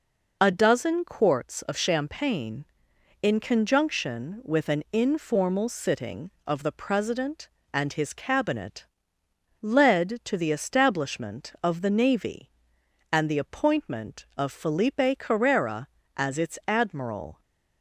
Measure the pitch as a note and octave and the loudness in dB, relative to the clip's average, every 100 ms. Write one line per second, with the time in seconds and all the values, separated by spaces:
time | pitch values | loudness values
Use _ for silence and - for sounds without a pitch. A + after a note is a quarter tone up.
0 | _ _ _ _ G3 F3+ A3 A#3+ E4 E4+ | _ _ _ _ 2 4 4 4 2 -2
1 | F4 - G3+ B2+ - - - D3 - D#3+ | -2 2 4 4 -2 -10 -8 -4 0 0
2 | D3 - C#4+ F#3+ A2 A2+ - _ _ _ | 0 -4 -2 -2 -4 -10 -14 _ _ _
3 | _ _ G#3 G#3+ - A#3 G#3 C4+ D#4 - | _ _ 0 0 2 0 4 2 2 -2
4 | D3 A#2 C3 G#3 C4 D#3 D3+ D3+ - A3 | -4 -6 -8 -10 0 0 2 -2 0 0
5 | B3+ D4+ - G#3+ F#3 F#3+ A#3 - - C#3+ | 2 0 0 0 2 0 -2 -4 -2 -2
6 | A#2 F#2+ E3+ _ - D3 D3 - - G3+ | -4 -8 -12 _ -6 -4 -4 -6 -2 -2
7 | G#3+ A#3+ C4+ D#4 - _ _ C#3 C#3+ - | 0 -4 -4 -8 -18 _ _ -4 -4 -4
8 | D3 - - C4+ G#3+ A#2 F#2 - - _ | -6 -6 -2 0 0 -6 -8 -14 -20 _
9 | _ _ _ _ _ _ G#3+ B3+ C#4 F3+ | _ _ _ _ _ _ 0 6 6 6
10 | F3 A#3 - F#3+ E3 D3 - C4 C4+ F3 | 2 -4 -6 -2 0 -2 0 4 4 2
11 | C#3 - G#2+ A2 - - F3 E3+ G3 G#3 | -4 -6 -8 -10 -14 -2 -2 0 0 2
12 | B3+ A#3+ G2 - - _ _ _ _ _ | 2 2 -2 -10 -20 _ _ _ _ _
13 | _ D#3+ D#3 D3 C#3 - D4+ D4+ - A#2 | _ 0 2 -2 -4 0 2 2 -2 -8
14 | G#2+ - - - C#3 - E3 D3+ B3 - | -8 -14 -14 -6 -6 -4 -4 0 0 2
15 | C4 C4+ - G#3+ B3 B3+ A#2+ G#2+ C#3 _ | 0 -2 -2 2 4 2 0 -6 -10 _
16 | _ - C#3 C3+ E3 - - A3 A#3 D3 | _ -4 -2 0 -4 -4 -2 0 0 -2
17 | B2 G#2 D2+ - _ _ _ _ | -6 -6 -10 -14 _ _ _ _